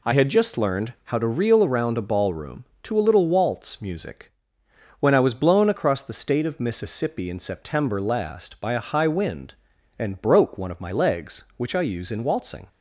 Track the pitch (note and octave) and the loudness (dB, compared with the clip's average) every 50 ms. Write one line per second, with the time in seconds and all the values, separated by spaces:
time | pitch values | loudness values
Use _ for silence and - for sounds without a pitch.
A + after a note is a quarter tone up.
0 | _ A#2 B2 C#3 C#3 C#3 F3 A3 A3+ - - B2 G#2+ G2 F#2 G2 G#2+ A#2+ - _ | _ 2 4 4 4 4 4 2 2 2 -2 0 0 0 0 0 -2 -4 -8 _
1 | _ - B2+ A#2 A#2 A2+ A2+ D3 G3 A3 A3+ A3 G#3 D3 B2+ A#2+ A#2 A#2+ A2+ A#2 | _ -4 -2 -2 0 0 0 0 4 4 6 6 6 4 2 0 0 0 0 -2
2 | G2+ G#2+ A2 G2+ G#2 G2 E2+ D#2+ D2 C2+ B1 - B2 _ _ _ - - A3 G#3+ | -2 0 0 2 2 0 0 -4 -8 -10 -12 -14 -18 _ _ _ -10 -2 0 2
3 | G#3+ A3 G#3+ G3+ F3 D#3+ F3 F#3+ F#3 C#3+ F#2+ - - - - - A2 F#2+ F2 D#2+ | 4 6 6 4 4 4 2 2 2 2 0 -4 -8 -12 -10 -8 -6 -6 -6 -6
4 | - - - _ - _ _ _ _ _ _ _ _ _ _ _ - _ - _ | -8 -12 -14 _ -20 _ _ _ _ _ _ _ _ _ _ _ -20 _ -6 _
5 | - C#3 C#3 C3+ B2+ C3 A#2+ A#2+ D3 E3 F#3 G3+ G#3 G#3 G3+ - - C#3+ C#3 - | 2 4 4 4 4 2 2 2 2 4 4 6 4 2 0 0 0 0 0 0
6 | - - - - - - C#3 D3+ D#3 D#3+ D3 - A#2+ A#2+ A2 - - G2 - - | -4 -10 -10 -10 -2 -2 0 0 0 -2 -4 -4 -4 -4 -4 -4 -8 -6 -4 -4
7 | E3 - - - F2+ F2 F2 F2+ - - F#2 - _ - - D3+ D3 B2 G#2+ G2 | -4 -4 -4 -6 -6 -6 -6 -6 -6 -8 -8 -10 _ -4 -2 -2 0 0 -2 -2
8 | G2 G#2 A#2+ A#2+ F#2 D#2 - - - - - _ - A2 B2 A#2 - - - D3+ | 0 0 -2 -2 -4 -6 -10 -14 -16 -18 -14 _ -4 -4 -4 -4 -4 -2 -2 0
9 | D#3+ D#3+ D#3 F#3 G#3 D3 F2 C#2+ C2+ - - _ _ _ _ _ _ _ _ - | 0 2 0 0 -2 -2 -4 -8 -12 -16 -18 _ _ _ _ _ _ _ _ -6
10 | A#2 G2+ F#2+ F#2 - - D3+ G3+ - - - - F#2 F#2 F2 - F#2 F2 F#2 A#2+ | -6 -6 -6 -4 2 4 6 6 4 2 -2 -8 -8 -8 -8 -8 -8 -6 -2 0
11 | F3+ E3 F#2 E2+ D#2+ G2+ - - - _ _ - B2 - - F3+ F3 B2 F#2 E2+ | 0 0 0 -2 -6 -12 -16 -16 -18 _ _ -8 -8 -4 -2 -2 -2 -2 -4 -6
12 | F2+ - A2+ G#2 A#2 C3+ F#3 F3+ - - - - G1+ - _ _ | -6 -6 -6 -4 -2 -2 -4 -4 -6 -10 -12 -12 -14 -20 _ _